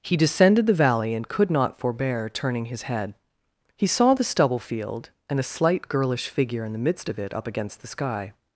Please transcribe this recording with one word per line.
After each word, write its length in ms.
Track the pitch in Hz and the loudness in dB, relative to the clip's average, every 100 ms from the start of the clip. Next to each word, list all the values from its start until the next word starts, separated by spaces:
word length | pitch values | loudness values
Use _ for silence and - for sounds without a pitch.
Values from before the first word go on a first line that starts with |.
He 160 | - 170 | 0 2
descended 480 | 156 - 190 214 | 2 6 6 6
the 80 | 220 | 4
valley, 400 | 175 139 117 110 | 4 4 4 0
and 140 | 113 117 | -4 -4
could 240 | - 196 | 0 2
not 280 | 151 127 - | 2 0 0
forbear 500 | 123 120 135 120 110 | -4 -2 -4 -2 -4
turning 360 | - 135 120 | -4 -4 -2
his 180 | 117 117 | -4 -8
head. 300 | - 117 101 - _ _ _ _ _ _ | -4 -4 -4 -10 _ _ _ _ _ _
He 100 | 196 | -2
saw 260 | - 247 | 4 4
the 100 | 262 | 4
stubble 360 | 247 - 139 120 | 0 2 2 0
field, 500 | - 113 104 110 - _ - | -4 -6 -6 -8 -12 _ -4
and 100 | 139 | -4
a 40 | |
slight 440 | 135 - 165 185 - | -4 0 0 0 -2
girlish 400 | 139 131 123 - | -2 -2 -2 -4
figure 380 | - 123 117 | -2 -2 -2
in 80 | 110 | -6
the 60 | 110 | -2
midst 300 | 127 180 - | -2 -2 -8
of 80 | 110 | -8
it 140 | 98 | -6
up 140 | 110 117 | -6 -6
against 340 | 110 104 - | -6 -8 -10
the 60 | - | -16
sky. 460 | - 139 107 101 - _ | -8 -6 -6 -8 -14 _